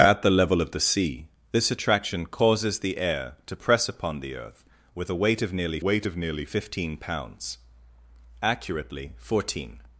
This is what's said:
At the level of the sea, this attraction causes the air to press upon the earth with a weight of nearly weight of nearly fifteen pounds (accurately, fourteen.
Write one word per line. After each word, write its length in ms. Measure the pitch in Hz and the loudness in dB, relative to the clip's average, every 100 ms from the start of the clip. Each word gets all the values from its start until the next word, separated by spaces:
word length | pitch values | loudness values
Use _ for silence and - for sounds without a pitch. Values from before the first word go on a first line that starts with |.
At 220 | 92 104 | 6 6
the 80 | 101 | 4
level 300 | 92 90 90 | 6 6 4
of 100 | 80 | 0
the 80 | 76 | 0
sea, 480 | - 101 87 64 80 _ _ | 0 2 0 -2 -14 _ _
this 180 | 117 - | -2 0
attraction 560 | 123 - 104 - 90 | -2 2 2 2 -6
causes 540 | 82 - 113 107 107 98 | -6 4 4 6 0 -2
the 180 | 95 85 | -4 -2
air 360 | 90 73 64 - | -2 -2 -6 -12
to 100 | - | -14
press 320 | 95 - 117 - | -6 2 2 2
upon 320 | - 85 73 | -4 -6 -4
the 160 | 69 | -8
earth 300 | 64 55 _ _ _ _ | -10 -12 _ _ _ _
with 160 | 87 90 | -8 -4
a 40 | |
weight 280 | 87 107 113 | 2 2 2
of 100 | 104 | 0
nearly 260 | 92 87 78 | -2 -2 0
weight 300 | 90 107 104 | 0 0 0
of 100 | 85 | -4
nearly 280 | 82 76 | -4 -4
fifteen 520 | 73 107 - - 82 76 | -4 -4 -4 -6 -4 -6
pounds 640 | - 80 58 50 - - - - - - - - - - | -6 -6 -6 -12 -12 -12 -18 -20 -20 -20 -20 -20 -20 -4
(accurately, 720 | 107 120 - 80 73 69 71 - | -2 -2 -4 -6 -4 -10 -10 -14
fourteen. 640 | - 110 - - 62 52 - | 0 0 0 -6 -8 -14 -20